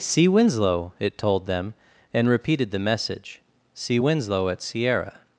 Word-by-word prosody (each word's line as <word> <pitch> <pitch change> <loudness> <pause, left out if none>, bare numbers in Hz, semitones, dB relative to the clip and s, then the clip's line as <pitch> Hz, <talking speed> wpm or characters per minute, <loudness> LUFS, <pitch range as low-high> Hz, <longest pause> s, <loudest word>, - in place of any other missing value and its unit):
"See 165 +3 +4
Winslow," 105 - +3
it 100 0 -3
told 95 -2 -1
them, 95 +3 -4 0.4
and 115 +1 +3
repeated 125 0 +1
the 100 - -4
message: 105 +2 -3 0.3
"See 120 -1 -2
Winslow 120 -9 +1
at 90 - -5
Sierra..." 120 +2 -2
110 Hz, 145 wpm, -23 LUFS, 95-125 Hz, 0.4 s, See